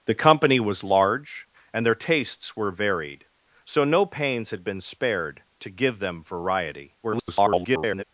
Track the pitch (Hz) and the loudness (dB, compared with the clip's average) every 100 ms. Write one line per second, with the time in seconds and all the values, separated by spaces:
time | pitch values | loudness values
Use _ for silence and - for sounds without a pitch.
0 | - 110 156 156 147 131 107 98 98 95 | -2 4 6 6 4 4 2 -4 2 4
1 | 98 120 - - - _ _ 113 117 113 | 4 2 -6 -18 -18 _ _ -2 0 0
2 | - 160 120 - - - 104 90 104 90 | 0 0 -2 -10 -12 -4 -6 -2 -2 -2
3 | 76 69 _ _ _ _ - 151 143 165 | -6 -14 _ _ _ _ -2 0 2 2
4 | 196 - 143 123 110 98 92 95 - - | 0 -2 -4 -4 -6 -8 -6 -8 -10 -4
5 | 127 98 80 69 _ _ 113 95 131 107 | -2 -2 -4 -10 _ _ -18 -2 -2 -2
6 | 98 85 80 90 90 95 80 71 71 _ | -6 -6 -10 -6 -2 -2 -4 -10 -20 _
7 | 113 113 - - 101 92 90 131 117 95 | -6 -6 -4 2 4 2 0 0 0 -4
8 | - | -6